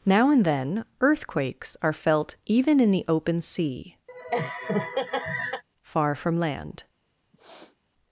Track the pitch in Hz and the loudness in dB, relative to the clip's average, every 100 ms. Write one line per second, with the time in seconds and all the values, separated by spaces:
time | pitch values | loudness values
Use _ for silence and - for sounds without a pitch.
0 | - 196 269 294 175 143 131 202 - _ | 4 4 6 4 4 0 -2 -6 -8 _
1 | 269 302 - 156 131 - - - 160 151 | 2 2 -2 -4 -4 -6 -12 -2 -2 0
2 | 160 156 151 - - 220 269 285 226 185 | 2 2 0 -10 0 2 4 4 4 2
3 | - 160 170 165 - - 156 127 175 _ | 0 0 0 -2 -2 -2 -4 -6 -14 _
4 | - - - 240 - - - 208 - 269 | -20 -18 -6 -4 -4 -8 -4 -4 -2 -6
5 | 254 269 - - - - _ _ - 165 | -4 -6 -6 -6 -6 -8 _ _ -6 -2
6 | 147 143 170 165 165 131 76 - - _ | -2 -2 -2 -2 -2 -6 -12 -16 -20 _
7 | _ _ _ _ - - - _ _ _ | _ _ _ _ -20 -20 -20 _ _ _
8 | _ | _